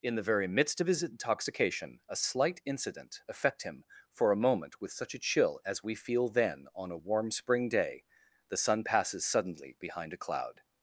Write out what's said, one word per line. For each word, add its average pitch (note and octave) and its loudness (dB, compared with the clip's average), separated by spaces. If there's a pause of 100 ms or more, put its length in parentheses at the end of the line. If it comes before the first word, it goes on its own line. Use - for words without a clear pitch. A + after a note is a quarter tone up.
In A#2+ 0
the A2 -2
very G2+ 2
midst G#2+ 0
of E3 2
his F3 0
intoxication, G#2+ -2 (100)
a G2+ -6
slight D#3 0
incident - -8
affect - -2
him D2+ -10 (280)
for A2 4
a G2+ 8
moment G#2 2
with F#2+ -6
such - -8
a - -10
chill E2 2
as G2 -4
we A2 -4
feel A#2+ 0
then, G#2 0 (100)
on F#2 -6
a E2+ -6
warm G#2+ -2
spring B2 0
day, F#2 0 (420)
the F#2+ -4
sun A2 2
passes G2 0
suddenly D#2+ -2
behind E2 -8
a F2+ -10
cloud. C2 -6 (220)